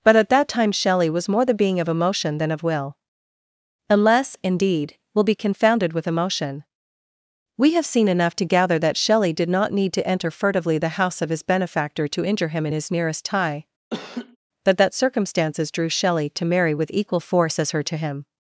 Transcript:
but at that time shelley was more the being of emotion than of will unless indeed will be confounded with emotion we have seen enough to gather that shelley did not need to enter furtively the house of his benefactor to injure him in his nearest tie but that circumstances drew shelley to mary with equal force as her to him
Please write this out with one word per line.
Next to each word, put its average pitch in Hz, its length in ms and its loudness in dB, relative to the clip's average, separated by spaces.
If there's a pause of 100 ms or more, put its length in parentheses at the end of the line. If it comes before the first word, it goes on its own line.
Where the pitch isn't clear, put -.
but 220 120 6
at 220 140 4
that 285 180 4
time 220 240 0
shelley 185 380 0
was 170 200 -2
more 220 160 2
the 247 80 2
being 196 260 0
of 170 100 -2
emotion 165 480 -2
than 156 140 -2
of 156 120 -6
will 147 320 -4 (920)
unless 214 520 2
indeed 180 540 0 (180)
will 208 120 2
be 208 100 2
confounded 214 560 2
with 160 160 -4
emotion 165 560 -2 (960)
we 294 160 4
have 339 120 0
seen 226 220 2
enough 175 300 2
to 196 80 -2
gather 175 340 2
that 160 160 0
shelley 214 380 2
did 170 160 -2
not 190 240 0
need 196 180 0
to - 160 -2
enter 180 240 -2
furtively 170 460 0
the 160 180 -4
house 185 260 -2
of 165 60 -2
his 156 160 -4
benefactor 170 640 -2
to 170 160 -4
injure 185 240 -2
him 156 180 -4
in 151 80 -2
his 156 200 -4
nearest 170 340 -2
tie 160 400 -4 (960)
but 190 140 2
that 196 180 2
circumstances 170 760 -2
drew 165 160 -2
shelley 165 400 0
to - 160 -6
mary 170 300 2
with 151 200 -4
equal 196 240 -2
force 170 400 0
as 156 140 -2
her 151 100 -2
to 156 140 -6
him 147 280 -6 (220)